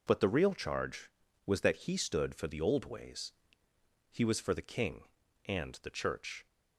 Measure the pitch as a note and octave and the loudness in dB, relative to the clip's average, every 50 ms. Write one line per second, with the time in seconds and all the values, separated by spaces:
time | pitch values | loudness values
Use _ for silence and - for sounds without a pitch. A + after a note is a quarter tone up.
0 | _ - A2 - - G2 G#2 D3 F#3+ G3+ F#3 - - D#2 C#2+ C2 C2+ C2 - - | _ 2 4 4 6 4 6 4 4 4 2 0 -4 -2 -2 -2 -2 -4 -6 -12
1 | - - _ _ _ _ _ _ _ - G2 F#2 - G2 E2 - - - F#3 F#3+ | -16 -18 _ _ _ _ _ _ _ 0 0 4 4 4 4 4 -4 -4 -2 -2
2 | - - - D#2+ C#2 C#2 - - - D#2 D#2 D2 D#2 G2 C#3 C#3 - - A#2 - | -2 0 2 0 0 0 -2 -6 -6 -6 -2 0 2 2 2 2 -2 -4 -12 -12
3 | A#1+ B1+ - - - - _ _ _ _ _ _ _ _ _ _ _ _ _ _ | -12 -12 -10 -10 -12 -12 _ _ _ _ _ _ _ _ _ _ _ _ _ _
4 | _ _ _ - A#2+ A2 A2 - - - F2+ E2 - - - - A#2 E2 C#2 G#1+ | _ _ _ 0 2 2 2 2 2 0 -2 -2 -2 -6 -4 -2 -2 -2 -4 -8
5 | - - _ _ _ _ _ _ _ - G2 F2+ D2 B1+ B1 - - - - - | -16 -20 _ _ _ _ _ _ _ -4 -4 -4 -4 -6 -10 -10 -12 -10 -8 -2
6 | - F#2 B1+ - - - - - - _ _ _ _ _ _ | -2 -2 -2 -2 -8 -12 -12 -12 -16 _ _ _ _ _ _